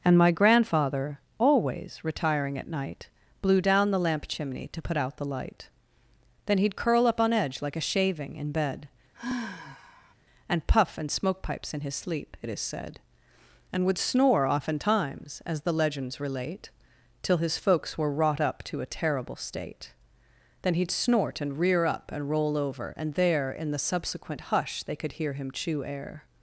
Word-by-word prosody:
"And 175 -1 +8
my 175 0 +8
grandfather 155 - +4 0.2
always, 240 -7 +2
retiring 150 -3 0
at - - -8
night, 140 -4 -6 0.4
Blew 190 0 +6
down 195 +2 +5
the 195 -2 +2
lamp 160 -4 0
chimney 135 -4 -5
to 165 - -10
put 170 -1 -3
out 140 0 -1
the 145 - -5
light; 135 -2 -7 0.8
"Then 205 -1 +3
he'd 200 0 +2
curl 235 +1 +4
up 230 0 +3
on 225 0 +4
edge 145 - 0
like 145 +2 -4
a 160 - -1
shaving, 185 -7 0
in 150 -1 -5
bed, 145 -2 -2 1.6
And 175 -4 0
puff 215 -6 +4
and 150 -2 -5
smoke 190 -1 0
pipes - - -6
in 150 - -5
his 140 -1 -4
sleep, 160 0 -5
it - - -7
is - - -4
said: - - -6 0.7
"And 185 0 +1
would 190 0 +2
snore 255 - +4
oftentimes, 150 +1 -1
as 155 -3 -4
the 170 - +1
legends 145 -4 -1
relate, 140 +6 -5 0.5
Till 180 -2 +2
his 165 -1 0
folks 185 -6 +1
were 150 -2 0
wrought 155 0 +2
up 150 - 0
to - - -6
a - - -6
terrible - - -1
state, - - -9 0.7
"Then 180 -2 +1
he'd 180 +1 0
snort, 235 -9 +2
and 145 0 -4
rear 175 -1 +4
up, 160 - -2
and 145 -1 -4
roll 150 0 +1
over; 135 -4 -3
and 155 -2 -5
there 160 -7 +3
In 150 +2 -5
the 145 - -3
subsequent 175 +4 -2
hush - - -1
they - - -5
could - - -7
hear 150 -3 -2
him 135 -1 -6
chew 150 0 -3
air. 140 +2 -9
160 Hz, 175 wpm, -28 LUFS, 145-185 Hz, 1.6 s, And